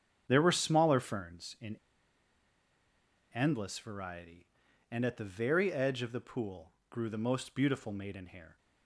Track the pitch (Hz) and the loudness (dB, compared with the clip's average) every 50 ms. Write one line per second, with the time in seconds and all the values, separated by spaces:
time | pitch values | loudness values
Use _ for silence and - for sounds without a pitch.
0 | _ _ _ _ _ - 123 139 160 175 165 - - - 156 156 165 160 147 165 | _ _ _ _ _ 6 6 8 8 6 4 4 0 4 4 6 6 6 6 4
1 | - - - 101 87 85 85 85 - - - _ 113 107 110 - _ _ _ _ | 2 -2 -6 -6 -6 -10 -14 -14 -14 -16 -14 _ -10 -10 -10 -12 _ _ _ _
2 | _ _ _ _ _ _ _ _ _ _ _ _ _ _ _ _ _ _ _ _ | _ _ _ _ _ _ _ _ _ _ _ _ _ _ _ _ _ _ _ _
3 | _ _ _ _ _ _ - 117 131 156 156 113 101 92 - - - 113 104 98 | _ _ _ _ _ _ -2 0 2 2 2 0 -2 -6 -6 -10 -10 -10 -10 -8
4 | 95 90 87 87 85 85 85 90 - _ _ _ _ _ _ _ _ _ 120 117 | -8 -8 -8 -10 -12 -16 -18 -20 -20 _ _ _ _ _ _ _ _ _ -2 0
5 | 123 120 117 - 110 98 90 98 117 127 156 180 208 190 165 139 131 135 135 117 | 0 0 -2 -4 -10 -10 -4 -2 0 2 4 2 2 0 0 0 0 0 0 -2
6 | 123 117 120 120 - - - 131 113 101 92 87 80 - _ _ _ _ - 120 | -6 -6 -6 -8 -8 -6 -4 -4 -4 -4 -6 -10 -14 -18 _ _ _ _ -6 -4
7 | 117 110 104 107 110 123 131 131 - - _ 131 135 143 131 117 - 107 101 98 | -4 -4 -2 -2 0 0 0 0 -2 -8 _ 2 2 2 2 0 -4 -8 -8 -6
8 | 98 101 95 95 92 90 - 92 80 80 87 _ _ _ _ _ _ | -8 -8 -10 -10 -14 -14 -16 -20 -20 -20 -20 _ _ _ _ _ _